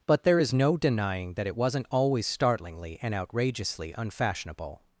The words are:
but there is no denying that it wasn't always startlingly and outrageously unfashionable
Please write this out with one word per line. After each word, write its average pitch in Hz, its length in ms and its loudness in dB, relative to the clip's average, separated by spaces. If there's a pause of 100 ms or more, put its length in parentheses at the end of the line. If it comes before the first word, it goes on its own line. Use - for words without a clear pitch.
but 151 180 4
there 175 160 6
is 131 140 2
no 139 240 4
denying 98 560 0
that 101 140 -4
it 98 80 -4
wasn't 127 340 -2
always 131 380 2
startlingly 85 720 -2
and 113 120 -2
outrageously 104 840 -4
unfashionable 98 840 -6 (200)